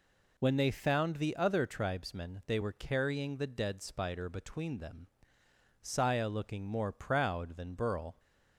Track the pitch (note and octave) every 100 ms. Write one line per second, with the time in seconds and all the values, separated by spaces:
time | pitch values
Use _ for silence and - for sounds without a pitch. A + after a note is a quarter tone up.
0 | _ _ _ _ C3 C3+ C3+ - D3+ C#3+
1 | D#3+ D3 D3+ - F#3 F#3+ A#2+ - G2+ F#2
2 | - F#2+ F2 F#2+ - A2 G#2 - - C3+
3 | C#3 C#3+ C#3+ C#3 C#3+ A#2 G#2 F#2+ - -
4 | F#2 F2 F2+ F#2+ - - E3 A#2+ D#2+ E2
5 | F2 _ - _ _ _ _ _ - -
6 | B2+ A#2+ A2 G#2+ G#2 G2+ G2 A2+ G#2 -
7 | - C3+ B2 F2 E2+ E2+ F2+ F2+ A#2 F2+
8 | E2 - _ _ _